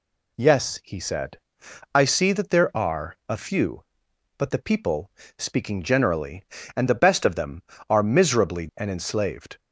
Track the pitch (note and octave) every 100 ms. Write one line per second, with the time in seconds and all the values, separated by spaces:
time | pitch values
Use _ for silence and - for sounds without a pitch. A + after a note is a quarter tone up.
0 | _ _ _ - C3 C3+ - - - G2
1 | - D#2+ C2+ - _ _ - - - C#3+
2 | C#3 - F#3+ G3+ F#3+ F3 F3 A2+ F#2 D#2
3 | D#2 - - A2+ - F#3+ F#2+ A1+ _ _
4 | _ _ _ _ - D3 - G#3+ F#2 D2+
5 | F#2+ _ - _ - C3 - G2+ F2 C3
6 | A2+ D#2+ C#2+ F2 _ - - - B2 A2
7 | F3+ F3+ G#2+ E2+ D2+ D#2 _ - - G#2+
8 | G#2 C#3 F3 A#2+ F2+ F2 E2 - G2+ F2+
9 | - G#2+ G2+ B1 - - _